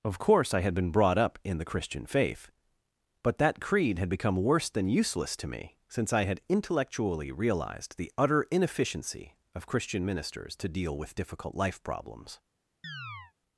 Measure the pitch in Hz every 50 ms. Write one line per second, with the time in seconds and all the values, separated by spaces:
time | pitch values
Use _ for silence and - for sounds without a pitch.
0 | - 110 95 - - - 214 185 131 - - 92 87 101 87 95 90 87 80 107
1 | 104 92 90 101 117 - _ - _ 98 90 78 78 - - - - - - 67
2 | 57 - - 139 120 69 - - - - _ _ _ _ _ _ _ _ _ _
3 | _ _ _ _ - 120 - - 147 151 - - - - 190 208 170 120 95 85
4 | 98 87 95 90 - 110 92 92 95 120 156 160 - - - 110 - 95 117 202
5 | 226 - - 87 69 - - - - 76 60 53 50 - _ _ _ _ - 127
6 | 113 98 120 107 101 95 95 - _ - 185 214 196 - 175 147 135 - - -
7 | 113 98 85 78 73 67 65 76 110 117 101 82 65 50 50 - - - - -
8 | 87 - _ - 135 139 151 147 - _ - 180 180 160 - - 127 - - -
9 | - - - - - - _ _ _ _ _ - - - - 120 - - - 98
10 | 90 98 98 82 - - - - - - - - - 92 76 92 87 80 73 71
11 | 78 - - - 92 - - - - - - 87 98 92 - - _ - - -
12 | - 55 55 55 - - - - _ _ _ _ _ _ _ _ - 1077 1077 1077
13 | 1077 1077 1077 1077 988 932 _ _ _ _ _